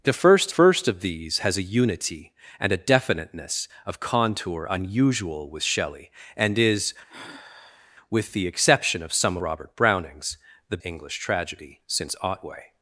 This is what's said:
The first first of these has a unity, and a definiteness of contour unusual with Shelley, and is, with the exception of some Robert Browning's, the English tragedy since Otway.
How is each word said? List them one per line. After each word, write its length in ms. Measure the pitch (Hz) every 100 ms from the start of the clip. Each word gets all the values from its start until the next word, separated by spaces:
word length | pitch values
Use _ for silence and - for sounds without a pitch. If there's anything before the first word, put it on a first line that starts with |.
The 100 | -
first 380 | 123 180 190 -
first 400 | - 180 180 -
of 140 | 95
these 380 | 92 82 80 -
has 180 | 101 95
a 60 |
unity, 680 | 92 113 120 85 - 80 78 _ - -
and 100 | 101
a 60 | 92
definiteness 920 | - 131 - 85 80 80 - - - - -
of 140 | -
contour 640 | - 120 113 104 92 82 78
unusual 800 | 95 92 107 135 117 92 76 73
with 140 | 78
Shelley, 480 | - - 78 73 - - - -
and 220 | 107 104
is, 340 | 113 104 - - - - - - - - - - _ - _
with 240 | 110 104
the 140 | 110 90
exception 560 | - - 139 - 90
of 100 | 82
some 240 | - 107 90
Robert 340 | 85 78 - -
Browning's, 600 | 117 95 78 73 - - _ _ _
the 80 | 92
English 340 | 90 82 76 -
tragedy 640 | - 92 87 - 71 - _
since 280 | - - -
Otway. 520 | 92 95 80 - - _